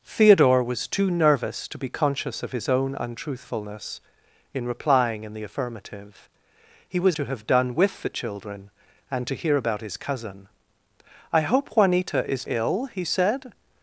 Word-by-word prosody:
Theodore 190 - +7
was 125 -1 -3
too 195 -1 +1
nervous 155 -6 +2
to - - -10
be 130 - -5
conscious 140 0 -2
of - - -6
his 125 -4 -4
own 135 +1 +1
untruthfulness 120 -4 -7 0.5
in 130 -3 -4
replying 120 -3 +2
in 105 -1 -10
the 110 0 -8
affirmative. 105 -3 -9 0.6
He 180 - -2
was 180 -3 +3
to 145 -2 -3
have 120 -5 -7
done 125 0 +3
with 195 +6 +2
the - - -3
children, 100 -2 -8 0.4
and 125 -2 -3
to 135 - -2
hear 150 -3 +1
about 115 -6 -1
his 100 -2 -7
cousin. 105 -8 -7 0.8
"I 160 - +5
hope 260 - 0
Juanita 185 -4 +3
is 130 -2 -3
ill?" 185 - -1
he 185 -2 -4
said. 215 - 0
130 Hz, 160 wpm, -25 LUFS, 110-165 Hz, 0.8 s, Theodore